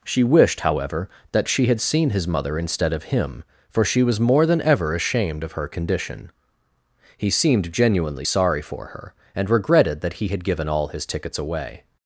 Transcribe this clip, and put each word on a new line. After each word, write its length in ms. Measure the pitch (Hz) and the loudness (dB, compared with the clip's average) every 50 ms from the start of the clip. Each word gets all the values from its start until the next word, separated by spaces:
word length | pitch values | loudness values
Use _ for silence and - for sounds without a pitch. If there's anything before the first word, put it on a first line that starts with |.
| _ | _
She 200 | - - 127 123 | -2 0 2 2
wished, 380 | 117 143 170 120 - - - | 6 8 8 8 6 4 -2
however, 500 | - 82 78 73 69 - 82 80 98 - - - _ _ | 0 0 0 0 -2 -2 -4 -4 -4 -6 -10 -20 _ _
that 160 | - 107 - | -2 0 0
she 180 | - - - 127 | 0 0 2 2
had 160 | 117 123 110 | 2 2 0
seen 280 | - - - 160 165 139 | 0 -2 0 2 2 2
his 160 | 101 98 85 | 0 0 0
mother 300 | 87 82 71 69 71 76 | 0 -2 -2 -2 -2 -4
instead 360 | 80 85 82 - - 87 80 80 | -2 -4 -4 -2 -2 0 0 0
of 100 | 78 - | -2 -4
him, 400 | - 139 123 85 71 60 60 - _ _ _ _ _ | -2 -2 -2 -2 -2 -6 -12 -16 _ _ _ _ _
for 140 | _ 113 107 | _ 0 0
she 180 | - - 127 | 2 2 2
was 180 | 127 120 113 101 | 2 2 2 2
more 260 | 117 120 131 147 160 | 2 4 4 4 4
than 160 | 160 170 165 | 4 2 0
ever 320 | - 156 147 104 85 78 80 | 2 2 2 2 2 -2 -2
ashamed 500 | 85 - - - 120 104 85 78 76 78 | -2 -2 -2 -2 -2 -2 -2 -4 -6 -8
of 100 | 78 - | -6 -6
her 140 | 82 73 | -8 -8
condition. 640 | 73 - 87 85 87 95 85 - - 62 52 - - _ _ _ _ _ _ _ _ _ _ _ _ _ _ _ _ _ | -6 -4 -6 -2 -2 -2 -2 -4 -8 -10 -12 -14 -18 _ _ _ _ _ _ _ _ _ _ _ _ _ _ _ _ _
He 120 | _ - 101 | _ -2 -2
seemed 420 | - - - 160 131 107 87 87 | 0 2 2 4 2 2 0 -2
genuinely 540 | 82 - 120 117 104 92 82 76 73 65 73 | 0 2 2 4 4 2 0 -2 -4 -6 -6
sorry 380 | - - 98 92 90 78 78 | -2 0 2 2 2 0 -2
for 260 | - - - - - | -6 -8 -12 -12 -12
her, 260 | - - - - - _ _ _ _ _ | -14 -16 -16 -18 -18 _ _ _ _ _
and 140 | 98 98 95 | -6 0 0
regretted 520 | 113 110 98 - 170 165 98 82 76 76 | 0 0 2 4 4 4 4 4 0 -2
that 140 | 85 85 - | -4 -6 -4
he 120 | - 107 | -4 -4
had 180 | 92 98 92 87 | -2 -2 -2 -2
given 240 | 95 87 78 78 76 | -2 -2 -2 -2 -2
all 200 | 76 76 76 73 | 0 -2 -2 -2
his 160 | - 78 - | -6 -10 -8
tickets 340 | - - 76 - 82 - - | -6 -8 -6 -6 -6 -6 -6
away. 440 | 76 76 85 80 69 58 - - _ _ _ _ _ | -6 -4 -4 -6 -6 -8 -12 -16 _ _ _ _ _